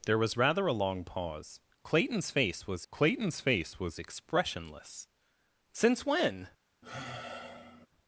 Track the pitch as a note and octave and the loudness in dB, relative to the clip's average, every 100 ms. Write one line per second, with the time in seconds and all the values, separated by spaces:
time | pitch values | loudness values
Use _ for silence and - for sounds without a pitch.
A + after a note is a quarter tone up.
0 | - A2 A2 A#2 C3 E3+ F#3 A2+ F#2+ F#2 | 4 2 2 4 2 4 2 2 2 0
1 | E2+ F#2+ F2 D#2 - - _ _ - D#3 | -4 -4 -4 -6 -12 -18 _ _ 2 2
2 | B3 A3 - D3 G#2+ - - F2+ - - | 4 -2 0 0 0 -2 -6 -6 -6 4
3 | D3 C4+ G#3 - - G#2+ D#2+ - F2 E2+ | 4 4 -2 0 2 2 0 -4 -6 -4
4 | E2 - _ E3 F3 - D#2+ D2+ - - | -12 -14 _ 0 0 -6 -10 -14 -16 -18
5 | - _ _ _ _ _ _ - A3+ B3 | -18 _ _ _ _ _ _ 2 4 4
6 | C#4 D#4 A3 F#2 F#2 _ _ _ - C3 | 2 2 2 0 -12 _ _ _ -14 -10
7 | B2+ B2 A#2+ - - A#2 A#2+ A#2+ - _ | -10 -10 -10 -12 -12 -16 -18 -20 -20 _